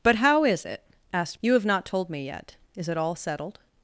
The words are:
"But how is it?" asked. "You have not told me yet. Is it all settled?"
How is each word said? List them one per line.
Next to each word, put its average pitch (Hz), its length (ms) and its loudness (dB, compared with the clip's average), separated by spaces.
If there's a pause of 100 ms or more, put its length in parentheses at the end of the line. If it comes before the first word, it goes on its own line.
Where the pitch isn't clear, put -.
"But 233 120 6
how 285 280 4
is 226 220 2
it?" - 180 -10 (300)
asked. 175 260 -4
"You 240 140 2
have 214 120 4
not 196 200 0
told 185 240 -4
me 143 160 -8
yet. - 300 -12 (200)
Is 170 120 -6
it 165 100 -2
all 160 180 -2
settled?" 156 440 -8 (240)